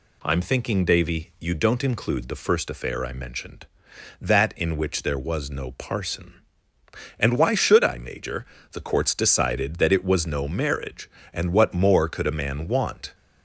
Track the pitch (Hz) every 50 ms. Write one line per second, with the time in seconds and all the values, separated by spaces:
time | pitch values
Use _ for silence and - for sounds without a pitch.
0 | _ _ _ _ - 76 80 87 87 - 135 127 120 - 107 95 90 82 87 87
1 | 80 80 82 80 78 _ _ _ 82 85 85 78 110 110 123 123 - 131 123 -
2 | - - 73 64 62 60 69 - - - 87 80 - - 69 - - 64 60 62
3 | 64 64 64 65 62 60 62 - - - - - - _ _ _ _ _ - -
4 | - - - _ - 90 107 101 107 104 - - 87 82 80 76 78 71 - -
5 | - 73 71 67 67 80 82 78 69 69 71 67 65 65 64 - - - 107 104
6 | 92 - - - - - - - _ _ _ _ _ _ _ _ _ _ - -
7 | - - - - - 117 120 123 160 196 226 - - - - - - - 64 58
8 | 62 - - - - 58 69 101 123 - - - - _ - - - - - 73
9 | 71 - - - 113 107 - - 69 62 60 64 67 71 82 85 82 80 95 92
10 | - 92 92 87 80 80 73 71 71 71 85 107 147 147 - - - - - -
11 | - _ _ - - - - 87 85 87 87 104 110 - - 90 95 101 98 85
12 | 80 78 - - 87 78 76 78 71 71 69 71 78 87 117 135 113 65 - -
13 | - - - _ _ _ _ _